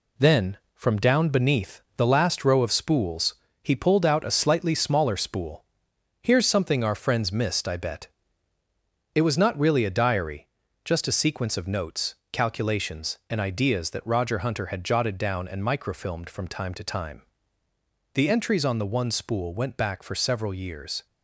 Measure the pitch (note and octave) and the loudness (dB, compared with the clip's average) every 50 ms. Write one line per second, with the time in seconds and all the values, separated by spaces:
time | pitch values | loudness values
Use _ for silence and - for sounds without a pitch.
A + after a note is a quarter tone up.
0 | _ _ _ _ B2+ D3+ D#3+ A#2+ F#2+ F#2 F#2+ - _ _ _ _ - B2+ A2 G2+ | _ _ _ _ 6 6 6 6 2 0 -6 -10 _ _ _ _ 0 0 0 4
1 | - B2 C3 D3+ E3 D#3+ C3+ C3 B2 C3+ D3 A#2 G2 - - - _ _ _ - | 4 4 4 4 2 2 2 2 2 4 2 0 0 -4 -12 -20 _ _ _ 0
2 | A#2+ A#2+ C3 C#3+ E3+ F3+ - - - C3+ C3+ C3 B2 A2 - - - - D#3+ C3+ | 2 4 4 4 4 2 0 2 2 4 4 4 4 2 0 -2 0 0 0 2
3 | G2+ E2+ E2 D#2+ - - - _ _ _ _ _ _ - C#3 - - F3 F#3+ G3+ | 0 -2 -2 -4 -4 -4 -4 _ _ _ _ _ _ -2 -2 2 4 4 4 4
4 | E3+ D#3+ D3 D#3 - G2 - - - D3+ D#3+ E3+ - E3 D#3+ - - - C#3+ D3+ | 4 2 2 0 0 -2 -2 0 4 2 2 2 2 -2 0 0 0 0 2 2
5 | D#3 B2 G2+ - - - - G2 F2 D#2 D#2 - _ _ _ _ _ _ _ _ | 2 0 0 -2 -4 -4 -4 -6 -6 -6 -10 -14 _ _ _ _ _ _ _ _
6 | _ _ _ _ - - B3 C4 G#3 - - G3+ F#3 - D3+ B2+ A#2 G#2+ G#2 - | _ _ _ _ 2 4 4 4 4 4 2 2 2 2 0 2 2 0 0 0
7 | - - B2 A#2 A2 F#2+ G2 A2 A#2+ F#2 - - - F#2+ F2 F2 F2+ E2+ D2+ - | 0 0 2 2 0 0 0 0 0 0 -2 -2 -2 -4 -4 -4 -4 -6 -8 -8
8 | - - _ _ _ _ _ _ _ _ _ _ _ _ _ _ _ _ _ _ | -14 -20 _ _ _ _ _ _ _ _ _ _ _ _ _ _ _ _ _ _
9 | _ _ _ D#3 D#3+ E3 C3 E3 G3 A#3 - C#3+ D3 D#3+ D3+ C3 A2 G2 F#2 A#2 | _ _ _ 2 2 4 4 4 2 2 2 2 2 4 4 4 2 2 2 2
10 | A#2+ B2 A#2 G2 E2+ D#2 D2 D2 _ _ _ _ _ _ _ _ _ - E3 D#3+ | 2 4 2 0 -2 -4 -8 -12 _ _ _ _ _ _ _ _ _ -2 -2 0
11 | - D3 - - - D#3 D3 - B2 A2 - - F2 F#2+ G2+ G2+ F2 D#2+ _ - | 0 -2 -2 0 0 0 0 0 -4 -2 -2 -4 -4 -2 -2 -2 -4 -4 _ -6
12 | - - - _ _ _ - - B2 A2+ - - A2+ G#2+ G#2+ G2+ - - E2 D#2 | -6 -6 -8 _ _ _ -2 0 0 0 0 -2 -2 0 0 -2 -2 -6 -8 -8
13 | D#2+ - - _ _ _ A#2 G#2+ G2 F#2+ F#2 G2 C3 C#3 A2+ F2+ E2 - - - | -8 -8 -8 _ _ _ -4 -2 -2 -2 -2 0 2 2 2 0 -2 -6 -8 -8
14 | - A2+ A#2 A#2+ B2 A#2+ A#2 G2 F#2 A#2+ A2 - G2 - G2+ F#2 F2 - B2 A#2 | -4 -2 0 0 0 0 -2 -2 -2 -4 -4 -4 -6 -6 -6 -8 -2 0 0 0
15 | A#2+ A2+ G2 F#2 G#2+ G2+ F#2+ F2+ F#2 F2+ F#2+ G2 G2+ A#2 C#3 C#3+ - G#2 F#2 - | 0 -2 -2 -2 -2 -2 -2 -4 -6 -6 -6 -4 -2 -2 -4 -4 -4 -8 -8 -6
16 | - F#2+ E2+ E2 E2+ - - - F#2 E2+ - - G2 F#2 F2+ - F#2+ - - G2 | -6 -6 -6 -6 -10 -12 -10 -10 -10 -8 -8 -6 -6 -6 -6 -8 -8 -6 -6 -6
17 | E2 D#2 C2+ A1 _ _ _ _ _ _ _ _ _ _ _ _ _ _ _ _ | -6 -8 -12 -16 _ _ _ _ _ _ _ _ _ _ _ _ _ _ _ _
18 | _ _ _ C3+ C#3 D3+ A3 A#3+ - - A3 E3+ C#3 C3+ A#2 A2+ G#2 G2 A2 B2 | _ _ _ 0 2 2 2 0 0 0 0 0 2 0 0 0 -2 -2 -2 -2
19 | B2 A#2+ - - - - A#2 G2+ F2 F2 F2 G#2 B2+ C3+ - - A2+ G#2 F#2+ - | -2 -2 -4 -4 -4 -4 -4 -4 -4 -4 -4 -4 -6 -6 -2 -4 -2 -2 -4 -8
20 | - - F#2+ - - - B2 A2 A2 G#2 F#2+ F#2 F#2+ F#2 E2 D2 C2+ - - - | -8 -8 -4 -4 -2 -2 -2 -2 -2 -6 -4 -6 -6 -8 -8 -10 -10 -10 -10 -10
21 | _ _ _ _ | _ _ _ _